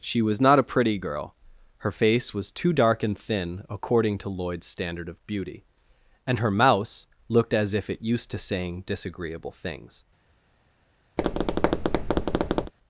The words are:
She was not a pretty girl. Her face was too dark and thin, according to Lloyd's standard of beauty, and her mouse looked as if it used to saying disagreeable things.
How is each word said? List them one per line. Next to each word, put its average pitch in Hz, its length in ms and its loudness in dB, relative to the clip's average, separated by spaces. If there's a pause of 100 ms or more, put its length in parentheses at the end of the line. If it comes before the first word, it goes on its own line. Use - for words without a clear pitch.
She - 200 -2
was 107 200 2
not 139 180 8
a 127 40 4
pretty 117 340 2
girl. 76 380 -6 (420)
Her 104 140 -2
face 113 440 2
was 101 180 -4
too 175 220 0
dark 117 300 4
and 104 140 -2
thin, 92 520 -4
according 107 500 2
to - 100 -8
Lloyd's 87 360 -6
standard 85 440 -6
of - 180 -16
beauty, 98 380 -6 (600)
and 123 140 0
her 113 100 0
mouse 104 560 2 (220)
looked 113 260 4
as 107 200 0
if 104 160 -2
it 98 120 -6
used 117 300 -2
to - 60 -4
saying 90 500 -4
disagreeable 82 640 -8
things. - 540 -12 (2750)